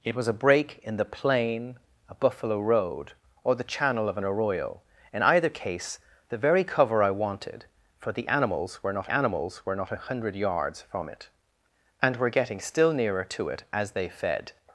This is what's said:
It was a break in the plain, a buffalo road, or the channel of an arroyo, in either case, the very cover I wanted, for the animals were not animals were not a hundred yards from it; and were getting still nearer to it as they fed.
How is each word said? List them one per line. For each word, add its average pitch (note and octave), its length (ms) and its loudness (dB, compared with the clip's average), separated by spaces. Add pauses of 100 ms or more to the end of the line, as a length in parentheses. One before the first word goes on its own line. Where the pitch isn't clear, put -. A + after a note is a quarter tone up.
It A2+ 120 -2
was A#2+ 120 0
a A2+ 60 2
break C#3 500 4
in A2 140 -4
the G2+ 80 2
plain, A#2+ 720 0 (320)
a - 60 -14
buffalo A#2 440 0
road, F#2+ 540 0 (300)
or B2+ 120 2
the A#2+ 80 -6
channel A#2+ 460 0
of G2 80 -4
an G2+ 60 -2
arroyo, G2 580 -2 (320)
in - 80 -2
either E3 280 6
case, - 500 -8 (300)
the A#2+ 80 -6
very D#3+ 260 4
cover A2+ 400 4
I G2 80 4
wanted, G2+ 540 -6 (340)
for - 120 -6
the A#2 160 -6
animals G2+ 540 0
were G2 120 -2
not G2 180 -4
animals F#2+ 540 -2
were F#2+ 120 -2
not G2 180 -4
a - 20 -4
hundred A2 400 -6
yards F2 460 -2
from F2 260 -8
it; - 220 -16 (720)
and B2+ 160 2
were B2 120 2
getting A2+ 320 0
still D#3+ 340 2
nearer G#2 320 0
to F#2 240 -4
it - 220 -6
as G#2 200 -2
they F#2 180 -2
fed. - 440 -4 (220)